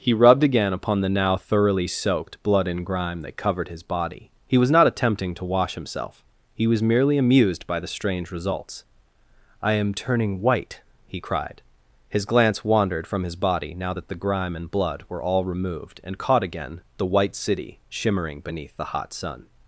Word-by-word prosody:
He 120 - +3
rubbed 120 +5 +8
again 115 -9 +4
upon 100 +2 -1
the 95 - 0
now 95 -1 +2
thoroughly 100 -2 +2
soaked - - -3
blood 100 -3 +2
and 90 0 -3
grime 90 -2 -4
that 70 - -12
covered - - -1
his 85 -1 -13
body. 90 +4 -5 0.2
He 130 - +4
was 125 +2 +4
not 165 +1 +9
attempting 100 -8 -1
to 90 - -8
wash 90 -1 -1
himself; - - -9 0.3
he 115 - 0
was 115 -1 +3
merely 130 +6 +4
amused 125 - +4
by 85 -1 -2
the 90 - -9
strange 90 -2 -4
results. 95 +2 -6 0.8
"I 110 - +2
am 105 -1 0
turning 110 -4 -1
white," 125 0 0 0.2
he - - -9
cried. - - -5 0.5
His 105 -1 -1
glance 110 -2 +3
wandered 100 -7 +2
from 100 - -3
his 85 -2 -6
body 85 -4 -1
now 90 0 -4
that 90 -2 -7
the 100 - -7
grime 95 -1 -2
and 85 +1 -10
blood 95 -5 -2
were - - -7
all 95 +1 +1
removed 90 -2 -6
and 95 +1 -8
caught 130 -3 +3
again 85 -1 -9 0.2
the 95 - -2
white 100 +1 +2
city - - -4
shimmering 85 -9 -2
beneath 80 -2 -10
the - - -7
hot - - -5
sun. - - -8
95 Hz, 190 wpm, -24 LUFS, 90-110 Hz, 0.8 s, not